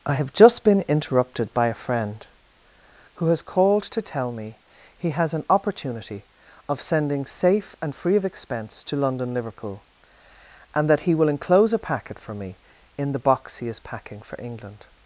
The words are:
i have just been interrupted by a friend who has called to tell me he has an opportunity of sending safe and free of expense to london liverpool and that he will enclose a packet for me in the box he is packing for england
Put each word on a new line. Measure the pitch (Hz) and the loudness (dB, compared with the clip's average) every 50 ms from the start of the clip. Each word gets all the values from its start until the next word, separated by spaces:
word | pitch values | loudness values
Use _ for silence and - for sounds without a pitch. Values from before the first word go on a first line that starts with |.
| _ | _
i | - 143 | -2 -2
have | 135 139 135 - | -2 -2 -4 6
just | - 208 240 - - _ | 8 8 8 8 6 _
been | 214 202 196 - | 4 4 4 2
interrupted | - 151 151 147 - 131 127 123 - - - 113 101 _ | 2 0 0 0 2 2 2 2 2 -2 -6 -6 -2 _
by | 120 120 | 0 0
a | 117 110 | 0 0
friend | - - - 123 117 110 104 107 110 - - _ _ _ _ _ _ _ _ _ _ _ - - - - - _ | -4 -4 -2 -2 -2 -2 -4 -6 -10 -16 -20 _ _ _ _ _ _ _ _ _ _ _ -20 -20 -20 -20 -20 _
who | - 170 | -2 0
has | 160 170 156 - | 0 0 0 -2
called | - - 190 185 196 202 208 - | -2 2 4 4 4 4 2 0
to | - - 226 | -2 -6 -6
tell | - - - 143 127 123 | -6 -4 -4 -4 -4 -4
me | 120 113 107 107 110 _ _ _ - - - - _ | -6 -8 -10 -10 -14 _ _ _ -20 -20 -20 -20 _
he | _ - 170 | _ -6 -4
has | 135 160 165 156 160 | 0 0 -2 0 0
an | 156 151 | -4 2
opportunity | - 180 202 - 208 - - - 135 117 113 101 - 110 101 - _ _ _ - - - - _ | 2 2 2 2 -2 -6 -4 -6 -6 -6 -6 -8 -10 -10 -12 -12 _ _ _ -20 -20 -20 -18 _
of | - 143 135 | -4 -4 -2
sending | - - 170 156 151 143 143 139 139 | 0 0 0 0 0 0 -2 -2 -2
safe | - - - - 180 196 214 - - - _ - | -2 0 2 4 4 2 2 -2 -8 -12 _ -8
and | 147 135 | -8 -8
free | - - 175 196 | -4 0 2 2
of | 208 185 | 2 0
expense | 190 - - - _ 127 117 110 110 - - - | -2 -6 -6 -6 _ -6 -6 -6 -8 -12 -10 -8
to | - 147 | -4 -2
london | 143 139 135 131 127 127 123 123 | 0 0 0 0 -2 -4 -2 -4
liverpool | 123 113 113 107 - - 104 98 98 _ _ _ _ _ _ - - - - - - - - - - - _ - | -4 -4 -6 -10 -10 -10 -10 -10 -10 _ _ _ _ _ _ -20 -20 -20 -20 -20 -20 -20 -20 -20 -20 -20 _ -2
and | 151 151 151 | -2 4 4
that | 151 143 | 2 4
he | - 180 165 | 4 0 2
will | 156 160 151 | 4 4 2
enclose | 143 139 - - 180 196 220 220 | 2 -2 2 4 6 6 6 4
a | 226 | 2
packet | 214 - - 151 107 - - 107 | -2 -2 -4 -6 -6 -6 -12 -16
for | - - - 107 | -14 -12 -12 -10
me | 104 98 92 92 _ _ _ - _ _ _ _ | -8 -8 -10 -10 _ _ _ -20 _ _ _ _
in | - 143 139 | -6 -4 -2
the | 135 131 | -4 0
box | - 139 131 - - - - | 4 2 2 2 0 -6 -6
he | - 120 | -4 -4
is | 117 113 - | -6 -8 -8
packing | - - 123 107 - - 107 104 - | -10 -12 -14 -14 -12 -14 -16 -16 -14
for | - - - | -14 -14 -12
england | - 120 120 110 107 104 107 104 - _ - _ _ | -10 -10 -10 -12 -14 -16 -16 -18 -20 _ -20 _ _